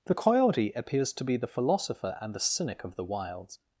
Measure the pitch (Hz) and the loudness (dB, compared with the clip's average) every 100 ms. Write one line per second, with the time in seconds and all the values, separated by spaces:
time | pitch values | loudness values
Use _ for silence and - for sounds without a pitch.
0 | - 180 220 247 254 143 104 - - 139 | 0 2 4 6 6 4 2 -2 -2 -2
1 | 135 - 131 123 120 - 127 196 - - | -2 -2 0 0 0 0 2 2 -2 -4
2 | 95 - 110 101 - - 156 - 92 92 | -4 -6 -8 -2 0 0 -2 -4 -8 -8
3 | 92 101 90 90 95 - _ _ | -4 -4 -4 -8 -12 -20 _ _